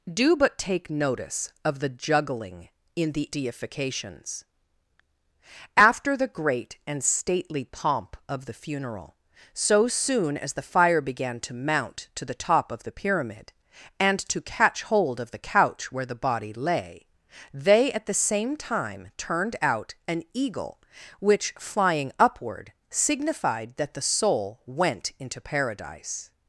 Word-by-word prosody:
Do 270 - +5
but 275 -5 +3
take 180 -3 -3
notice 145 -5 -2
of 150 -3 -1
the 145 - -1
juggling 125 - -2 0.3
in 165 -2 0
the 150 -1 -4
deifications. 135 -1 -6 1.3
After 240 +6 +8
the 265 -1 0
great 125 - -3
and 145 -3 -5
stately 170 -7 +1
pomp - - -3
of 135 -1 -6
the 115 - -10
funeral, 125 - -9 0.4
so 215 +3 +5
soon 225 - +1
as 135 -1 -5
the - - -7
fire 175 -3 +5
began 130 -3 -6
to - - -7
mount 140 +1 -2
to - - -7
the - - -7
top - - +2
of - - -10
the - - -10
pyramid, 120 - -3 0.5
and 195 0 +4
to - - -2
catch - - +3
hold 185 - +1
of 120 -1 -8
the - - -10
couch - - +2
where 130 0 -5
the 125 - -8
body 110 -2 -3
lay, 120 - -3 0.5
they 205 - +6
at 220 -1 -5
the 205 - -3
same 220 +9 +2
time 105 - -5
turned 175 +7 -2
out - - 0
an 165 -1 -3
eagle, 265 +3 -5 0.4
which 205 0 +3
flying 165 -10 +1
upward, 235 - +2 0.2
signified 295 - 0
that 150 -1 -4
the 140 - -8
soul 125 - +1
went 160 +7 -1
into 130 -3 -9
Paradise. 140 -8 -5
150 Hz, 145 wpm, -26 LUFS, 125-200 Hz, 1.3 s, After